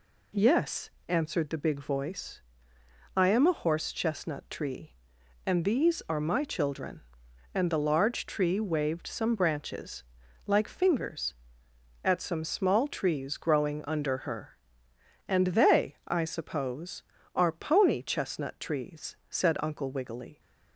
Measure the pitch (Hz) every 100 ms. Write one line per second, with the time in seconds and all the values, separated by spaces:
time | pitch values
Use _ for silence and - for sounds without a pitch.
0 | _ _ _ 208 214 311 147 - - _
1 | - 170 156 170 151 151 160 147 139 139
2 | 143 196 - - _ _ _ - - -
3 | - - 185 226 311 330 170 156 - -
4 | 165 151 - 143 - - 143 131 160 _
5 | _ _ _ - - 180 170 240 339 330
6 | - 151 151 214 294 - 143 139 135 -
7 | - - - - - 196 175 160 147 156
8 | 214 - - - 175 196 208 156 151 170
9 | - - 226 220 175 147 - - - -
10 | - - - - - 202 214 - 370 254
11 | 139 151 - - - - _ _ _ -
12 | 202 180 - 160 160 - 185 202 285 -
13 | 185 147 135 - - 151 147 147 - 156
14 | 143 131 - 113 - _ _ _ _ _
15 | _ _ - 185 180 175 339 220 147 -
16 | - 175 160 - - 160 131 127 180 -
17 | _ _ _ - 175 - - 349 370 135
18 | - - 135 - 143 - - 143 123 160
19 | - - _ - 170 156 156 147 135 135
20 | 127 120 127 151 _ _ _